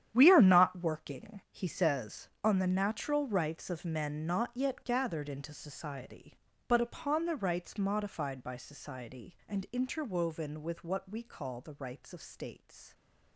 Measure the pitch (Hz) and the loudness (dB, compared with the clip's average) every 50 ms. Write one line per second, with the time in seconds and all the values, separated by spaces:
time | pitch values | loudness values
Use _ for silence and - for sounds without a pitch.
0 | _ _ - 233 262 349 381 320 202 185 185 175 185 - - 180 170 160 156 - | _ _ 6 8 10 10 12 12 10 10 10 8 8 6 2 -4 -2 -2 -2 -2
1 | _ - 139 - - - - 196 _ _ _ - 190 170 - - 180 156 143 135 | _ -10 -10 -10 -10 -12 -16 -16 _ _ _ -6 -6 -6 0 2 2 2 2 0
2 | 110 110 - - - - _ _ - 220 202 185 185 180 185 190 196 208 214 - | -4 -8 -12 -16 -18 -20 _ _ 0 2 2 2 2 2 2 0 0 -2 -2 -4
3 | - - 294 294 294 254 208 180 160 156 165 - - - 180 156 - 170 160 160 | -4 -2 0 0 0 0 0 0 0 0 -4 -6 -6 -6 -6 -4 -4 -4 -2 -2
4 | 151 147 147 151 156 165 175 196 220 - _ 240 269 269 254 - _ - 240 254 | -2 -2 -4 -4 -2 -2 0 -2 -2 -4 _ -2 -2 -2 -4 -4 _ -2 -2 -2
5 | 262 220 170 151 147 147 139 139 139 - 147 - - 151 - - - 151 139 139 | -2 -2 -4 -4 -4 -4 -6 -8 -8 -12 -14 -14 -14 -14 -12 -10 -8 -8 -8 -8
6 | - - - - - - - _ _ _ _ _ _ _ 240 233 240 240 - - | -10 -12 -16 -16 -18 -20 -20 _ _ _ _ _ _ _ 2 2 2 -2 -6 -8
7 | - 285 294 320 330 339 320 226 196 180 170 180 - - - - 196 196 202 214 | -4 -2 0 0 0 -2 -4 -2 -2 -2 -2 -2 -6 -8 -6 -4 -2 -2 -2 -2
8 | 208 202 - - 151 139 135 131 - 127 127 123 - - 147 - - - 135 127 | -4 -6 -6 -6 -4 -4 -6 -6 -8 -10 -10 -10 -12 -16 -18 -14 -12 -10 -10 -10
9 | 123 110 131 127 110 - - _ - - 202 196 180 - - 247 254 254 - 320 | -10 -10 -12 -12 -14 -16 -18 _ -10 -6 -4 -4 -4 -4 -2 -2 -2 -2 -2 -6
10 | 302 220 185 175 170 165 156 - 156 143 151 156 147 165 165 - - 165 185 190 | -4 -2 -2 -2 -2 -2 -2 -4 -6 -6 -6 -6 -6 -6 -6 -6 -4 -4 -4 -4
11 | - - 196 233 233 _ - - 151 131 123 120 - 156 143 _ 139 127 131 - | -4 -6 -10 -10 -10 _ -10 -8 -6 -6 -6 -8 -10 -12 -10 _ -8 -8 -8 -10
12 | - - - 160 - - - _ 147 120 - - _ _ - - - - - _ | -14 -16 -14 -14 -14 -18 -12 _ -10 -10 -10 -14 _ _ -20 -20 -20 -20 -20 _
13 | _ _ _ _ _ _ _ | _ _ _ _ _ _ _